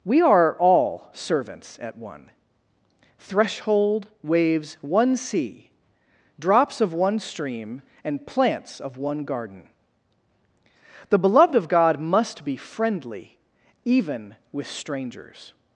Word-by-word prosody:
We 255 Hz, -, +4 dB
are 180 Hz, -, +5 dB
all 180 Hz, +1 st, +3 dB
servants -, -, -5 dB
at -, -, -10 dB
one -, -, -16 dB, 0.9 s
Threshold, 210 Hz, +1 st, 0 dB, 0.2 s
waves 160 Hz, -1 st, 0 dB
one 220 Hz, -, +2 dB
sea, 255 Hz, 0 st, -5 dB, 0.7 s
drops 240 Hz, -, +3 dB
of 205 Hz, -7 st, +1 dB
one 190 Hz, +6 st, 0 dB
stream, 130 Hz, -, -9 dB, 0.2 s
and 285 Hz, -1 st, -6 dB
plants 260 Hz, -3 st, -1 dB
of 135 Hz, -2 st, -11 dB
one 145 Hz, +2 st, -5 dB
garden.... 115 Hz, -, -9 dB, 1.4 s
The 205 Hz, -, +5 dB
beloved 270 Hz, -, +6 dB
of 225 Hz, -9 st, +2 dB
God 165 Hz, -3 st, +4 dB
must 220 Hz, +8 st, -1 dB
be 280 Hz, -2 st, -4 dB
friendly 200 Hz, -, -6 dB, 0.5 s
even 125 Hz, -, -1 dB, 0.2 s
with 145 Hz, -, -8 dB
strangers. 135 Hz, -5 st, -10 dB
180 Hz, 110 wpm, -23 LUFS, 145-225 Hz, 1.4 s, beloved